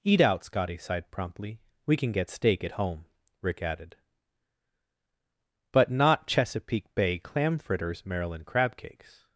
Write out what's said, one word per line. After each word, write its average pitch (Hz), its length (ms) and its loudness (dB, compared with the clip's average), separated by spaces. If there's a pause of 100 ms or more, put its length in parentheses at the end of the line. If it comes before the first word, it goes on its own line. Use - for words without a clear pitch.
"Eat 202 160 4
out," 107 240 4
Scotty 87 340 -4
sighed - 340 -6
promptly. 104 500 -8 (240)
"We 151 100 4
can 131 200 0
get 110 180 -2
steak - 340 2
at 87 100 -6
home," 85 320 -4 (360)
Rick 87 220 -4
added. 82 340 -8 (1700)
"But 127 180 6
not 139 380 2
Chesapeake - 680 -2
Bay 90 240 0
clam 156 400 -2
fritters 85 480 -6
Maryland 87 400 -6
crab 127 320 0
cakes." - 480 -20 (100)